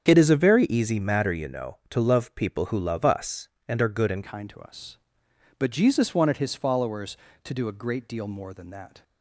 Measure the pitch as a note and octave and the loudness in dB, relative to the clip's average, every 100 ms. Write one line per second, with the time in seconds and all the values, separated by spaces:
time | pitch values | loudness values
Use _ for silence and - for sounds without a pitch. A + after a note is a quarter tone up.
0 | - E3 D#3 D3 F3+ A3+ A#3+ A#2 A2 A2 | 8 6 8 6 6 6 4 0 0 -2
1 | G2 G#2 G#2 E2+ D2 C2 B1+ - _ B2+ | 0 0 0 -2 -6 -8 -12 -14 _ -2
2 | A#2 B2 A2+ - G2+ - - G#2+ F2 E2+ | 2 2 0 -4 -4 -2 -2 -2 -2 0
3 | D3 - - - - _ - A#2 A2+ G#2 | 0 0 -6 -12 -16 _ -8 -2 -2 0
4 | G#2+ F#2+ - G#2 G#2 - G1+ - - - | -2 -2 -8 -12 -14 -16 -20 -20 -20 -20
5 | _ _ _ _ _ _ C3 A#2+ A#3 C#4 | _ _ _ _ _ _ -4 2 2 4
6 | A#3 F3+ D#3 C3+ C3+ - C3+ B2+ A#2+ G#2 | 0 2 2 0 -4 -4 -2 0 -2 -6
7 | G2 - - _ - B2+ A2+ G2+ A#2+ B2+ | -10 -14 -20 _ -10 -6 -6 -6 -6 -6
8 | A2+ A2+ G#2 G2 F#2+ F#2+ F2 G2 F#2 - | -6 -8 -8 -8 -12 -14 -16 -16 -18 -20
9 | _ _ | _ _